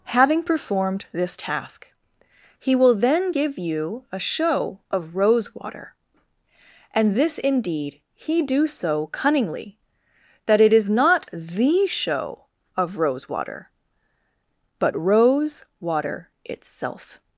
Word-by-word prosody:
Having 275 Hz, +7 st, +4 dB
performed 200 Hz, -, -2 dB
this 180 Hz, +1 st, -2 dB
task, -, -, -6 dB, 0.7 s
he 265 Hz, -1 st, +1 dB
will 255 Hz, -1 st, +6 dB
then 320 Hz, -, +1 dB
give 290 Hz, -2 st, -2 dB
you 170 Hz, +8 st, -5 dB
a 190 Hz, -, -7 dB
show 315 Hz, -, -1 dB
of 170 Hz, -3 st, -4 dB
rose 215 Hz, +3 st, +2 dB
water; -, -, -13 dB, 1.0 s
and 215 Hz, -3 st, +2 dB
this 300 Hz, +6 st, +1 dB
indeed, 165 Hz, -, -2 dB
he 325 Hz, +1 st, -1 dB
do 280 Hz, +2 st, +1 dB
so 155 Hz, -, -2 dB
cunningly, 225 Hz, -, -1 dB, 0.7 s
that 215 Hz, 0 st, +5 dB
it 220 Hz, 0 st, +7 dB
is 220 Hz, -2 st, +5 dB
not 310 Hz, +10 st, +4 dB
the 240 Hz, -, +1 dB
show -, -, -3 dB, 0.3 s
of 185 Hz, +1 st, -2 dB
rose 140 Hz, -4 st, -2 dB
water, -, -, -7 dB, 1.1 s
but -, -, 0 dB
rose 250 Hz, -, +3 dB
water 160 Hz, -5 st, -4 dB
itself. 485 Hz, 0 st, -10 dB
225 Hz, 115 wpm, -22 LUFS, 180-290 Hz, 1.1 s, it